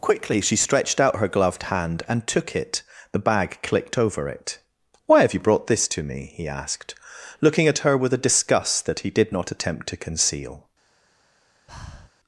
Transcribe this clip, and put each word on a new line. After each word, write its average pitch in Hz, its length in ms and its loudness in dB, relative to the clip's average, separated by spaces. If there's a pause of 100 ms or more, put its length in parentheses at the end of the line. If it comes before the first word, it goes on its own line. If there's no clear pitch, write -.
Quickly 139 400 0
she - 140 0
stretched - 440 0
out 135 180 4
her 104 100 0
gloved 92 360 0
hand 85 440 -4
and 120 180 -2
took - 300 -2
it. - 260 -4 (300)
The - 80 -2
bag 104 420 0
clicked - 380 -2
over 101 280 -2
it. - 300 -10 (480)
"Why 311 160 8
have 123 140 4
you 92 40 0
brought - 280 2
this - 200 2
to - 140 -4
me?" 69 340 -8
he 82 120 -8
asked, - 480 -8 (460)
looking 156 260 6
at 139 120 2
her 139 180 4
with 127 160 2
a 127 140 0
disgust - 580 2
that - 140 -4
he 98 100 -4
did 107 200 4
not 92 220 -4
attempt - 380 -6
to 90 80 -10
conceal. 71 720 -6 (1600)